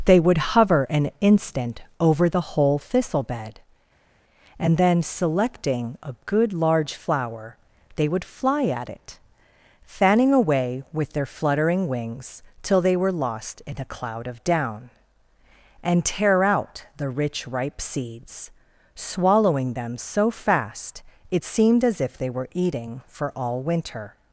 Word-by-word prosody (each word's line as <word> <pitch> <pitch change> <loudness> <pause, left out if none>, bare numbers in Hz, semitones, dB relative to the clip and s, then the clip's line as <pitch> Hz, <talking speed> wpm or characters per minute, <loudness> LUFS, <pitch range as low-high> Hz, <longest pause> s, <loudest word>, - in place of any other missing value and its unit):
They 185 -2 +9
would 175 +1 +4
hover 170 - +4
an 145 -1 0
instant 165 - +2 0.2
over 165 +1 +4
the 175 +1 0
whole 145 -3 +1
thistle 195 - -1
bed, 110 -4 -10 1.0
and 165 0 +2
then, 175 -1 +4
selecting 155 - -2
a 140 -4 -10
good 220 +2 +2
large 160 -3 +1
flower, 115 -7 -4 0.4
they 150 -1 +1
would 180 +3 -2
fly 275 +2 -1
at - - -3
it, - - -16 0.7
fanning 215 +8 +4
away 135 - +2
with 155 -3 -4
their 145 -2 -2
fluttering 155 +7 0
wings 120 -2 -7 0.2
till 195 -2 +3
they 185 0 +3
were 190 +1 +1
lost 120 -9 -5
in 145 - -10
a 135 - -6
cloud 115 -2 -9
of 120 -1 -11
down, 125 -9 -2 0.9
and 175 -1 +2
tear 195 -2 +3
out 200 +1 0
the 140 -2 -5
rich, 150 +3 -3
ripe 130 +3 -5
seeds, 120 -4 -8 0.5
swallowing 185 - +2
them 120 -1 -7
so 205 - 0
fast 225 - -2 0.3
it 180 -3 -1
seemed 230 +2 +4
as 230 -8 +1
if 130 -2 -3
they 130 -1 -4
were 130 +1 -6
eating 130 -9 -4
for 145 -2 -6
all 125 -1 -4
winter. 155 -9 -5
155 Hz, 145 wpm, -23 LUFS, 130-185 Hz, 1.0 s, They